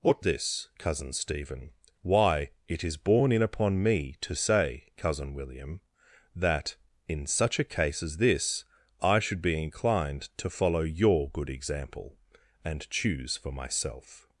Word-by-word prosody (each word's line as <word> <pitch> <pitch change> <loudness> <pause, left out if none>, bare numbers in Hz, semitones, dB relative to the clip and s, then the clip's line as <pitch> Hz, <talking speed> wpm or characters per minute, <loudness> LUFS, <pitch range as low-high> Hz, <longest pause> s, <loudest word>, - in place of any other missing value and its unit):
What - - +3
this, - - -1
cousin 65 -1 -4
Stephen?" 70 -3 -5 0.3
"Why, 90 -7 +4 0.2
it 85 0 -4
is 80 -3 -3
borne 110 - +5
in 115 -1 +4
upon 105 -3 +1
me 95 -11 +1
to - - -5
say, - - +2
cousin 70 0 -3
William, 70 +4 -11 0.6
that, 85 -4 0 0.3
in 75 -3 -5
such - - +3
a - - +3
case 75 +2 -1
as 80 -2 -6
this, - - +3 0.3
I 105 +2 +5
should 100 -4 -2
be 80 -3 +1
inclined 80 - -1
to - - -4
follow 85 -1 +1
your 80 -2 +3
good 70 -1 -6
example, 70 +1 -7 0.5
and 80 -2 -6
choose 65 -2 -1
for 70 - -9
myself. 65 -1 -5
80 Hz, 145 wpm, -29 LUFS, 70-95 Hz, 0.6 s, borne